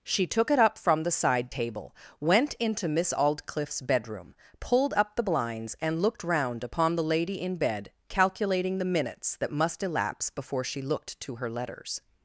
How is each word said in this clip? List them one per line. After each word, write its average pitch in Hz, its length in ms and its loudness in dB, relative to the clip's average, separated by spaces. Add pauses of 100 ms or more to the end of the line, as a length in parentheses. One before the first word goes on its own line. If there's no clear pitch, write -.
She - 240 -2
took 226 220 0
it 285 100 4
up 226 180 6
from 160 260 2
the 165 80 0
side 127 400 2
table, 107 460 -6 (260)
went 202 340 4
into 220 320 -2
Miss 160 260 0
Aldclyffe's 147 680 0
bedroom, 113 540 -2 (240)
pulled 254 340 2
up - 220 2
the 233 80 0
blinds, 117 580 -2
and 160 220 0
looked 214 220 0
round 135 400 0
upon 165 320 2
the 170 80 0
lady 165 380 0
in 185 140 -2
bed, 113 360 -2 (180)
calculating 190 680 2
the 185 80 0
minutes 160 520 -2
that - 140 -2
must 156 300 0
elapse 143 480 -2
before 135 340 -4
she - 180 -6
looked - 400 -4
to 120 160 -8
her 120 120 -4
letters. - 520 -8 (240)